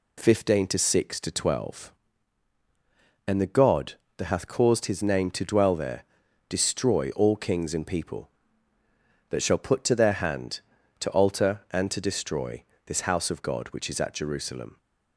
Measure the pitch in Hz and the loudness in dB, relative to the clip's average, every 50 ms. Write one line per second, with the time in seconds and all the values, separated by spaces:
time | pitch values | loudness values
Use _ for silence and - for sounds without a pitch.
0 | _ _ _ - - 113 110 - - - 107 101 95 95 - 92 - - - 90 | _ _ _ 2 4 4 4 4 4 2 2 2 2 0 0 0 0 2 2 0
1 | - - - - - 82 - - - 87 71 58 52 50 - - - - _ _ | 0 0 -10 -8 -8 -8 -8 -2 0 0 0 0 -4 -10 -12 -14 -20 -20 _ _
2 | _ _ _ _ _ _ _ _ _ _ _ _ _ _ _ _ _ _ _ _ | _ _ _ _ _ _ _ _ _ _ _ _ _ _ _ _ _ _ _ _
3 | _ _ _ _ _ - 98 98 98 92 _ 131 135 123 87 71 69 - - _ | _ _ _ _ _ -2 0 2 0 2 _ 6 6 6 6 2 -2 -8 -14 _
4 | _ _ _ - 95 87 98 82 - - - - 123 117 117 - - - 101 - | _ _ _ -10 -4 -4 -4 -4 -4 -6 0 4 4 4 4 2 0 -4 -4 -2
5 | 104 101 98 95 95 92 - - 95 87 104 104 101 95 92 78 73 64 60 60 | 0 2 2 2 0 0 -2 -6 -6 0 4 4 4 4 2 0 -4 -8 -8 -10
6 | - _ _ _ _ _ _ _ _ _ - - - - - - - 127 104 78 | -14 _ _ _ _ _ _ _ _ _ -4 -2 -2 -2 -2 0 0 2 2 2
7 | 67 65 - - 104 104 107 104 - - 95 85 85 78 82 80 78 - 95 82 | 0 -2 0 2 2 2 2 0 -2 -2 -2 -2 -2 -4 -4 -6 -4 -4 -6 -6
8 | 78 - - - - _ _ _ _ _ _ _ _ _ _ _ _ _ _ _ | -6 -6 -12 -12 -12 _ _ _ _ _ _ _ _ _ _ _ _ _ _ _
9 | _ _ _ _ _ _ - 73 - - 92 82 - - 135 - _ - 127 113 | _ _ _ _ _ _ -4 -2 2 2 2 0 4 0 0 0 _ -2 2 4
10 | 113 104 101 - 92 82 71 65 62 58 - - _ _ _ _ _ _ _ _ | 4 2 2 0 -2 -4 -4 -4 -8 -12 -12 -14 _ _ _ _ _ _ _ _
11 | - 98 - 95 98 98 - - 104 98 104 104 _ _ - 92 95 98 - 104 | -8 0 2 4 4 4 2 2 0 0 0 -4 _ _ -4 -2 -2 -2 -4 -4
12 | 92 98 - - - - 80 71 64 62 60 60 _ _ _ _ _ - 90 - | -4 -4 -4 -4 -6 -4 -4 -4 -4 -6 -10 -12 _ _ _ _ _ -6 -6 -4
13 | - - 90 85 - - 87 - - - 65 58 58 - - - - - - - | 0 0 0 0 0 -4 -6 -4 -4 -6 -6 -6 -8 -10 -10 -10 -8 -6 -4 -4
14 | 80 - - - 78 73 73 71 - - - 64 58 55 - _ _ _ _ _ | -4 -4 -4 -6 -6 -4 -4 -6 -6 -8 -10 -10 -12 -14 -16 _ _ _ _ _
15 | _ _ _ | _ _ _